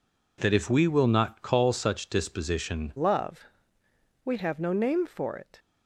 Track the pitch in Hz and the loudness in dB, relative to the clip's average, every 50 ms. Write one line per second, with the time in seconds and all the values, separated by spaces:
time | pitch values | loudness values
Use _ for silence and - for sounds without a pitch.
0 | _ _ _ _ _ _ _ - - 104 101 101 - - 120 143 170 170 151 147 | _ _ _ _ _ _ _ -2 0 2 2 2 2 2 2 2 2 4 4 4
1 | 135 123 110 110 113 - - _ - - 131 123 123 127 120 - - 110 95 - | 4 6 4 4 2 0 -4 _ -2 2 2 4 4 2 2 0 -2 -2 -2 -2
2 | - _ - 95 90 - _ 98 78 80 85 78 - - 87 78 78 73 - 135 | -6 _ -2 -2 -2 -2 _ -8 -4 -2 -4 -4 -2 -6 -6 -6 -6 -8 -6 -2
3 | 156 190 202 151 - - - - - - _ _ _ _ _ _ _ _ _ _ | -2 0 0 -2 -4 -8 -12 -18 -20 -20 _ _ _ _ _ _ _ _ _ _
4 | _ _ _ _ _ 254 254 208 185 165 151 151 165 175 185 202 220 254 302 359 | _ _ _ _ _ -6 -4 -2 -2 -4 -4 -2 -4 -2 0 0 0 0 0 -2
5 | 349 - - - 147 113 - - - _ - - _ _ _ _ _ | -2 -4 -4 -6 -6 -6 -6 -10 -14 _ -20 -20 _ _ _ _ _